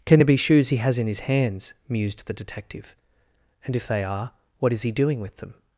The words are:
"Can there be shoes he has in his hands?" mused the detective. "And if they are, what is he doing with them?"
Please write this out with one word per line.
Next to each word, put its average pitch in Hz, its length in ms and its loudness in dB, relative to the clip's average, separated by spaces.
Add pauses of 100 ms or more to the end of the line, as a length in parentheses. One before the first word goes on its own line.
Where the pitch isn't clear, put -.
"Can 160 140 8
there 151 80 8
be 139 120 6
shoes 143 320 4
he 139 80 0
has 120 220 0
in 117 80 -2
his 107 140 -4
hands?" 127 540 -2 (140)
mused 107 380 -4
the - 60 -10
detective. - 640 -14 (720)
"And 127 100 -4
if 120 120 -4
they 104 180 -2
are, 98 280 -6 (260)
what 123 140 0
is 110 100 -4
he 117 100 -2
doing 135 280 0
with 98 180 -12
them?" 98 160 -16 (220)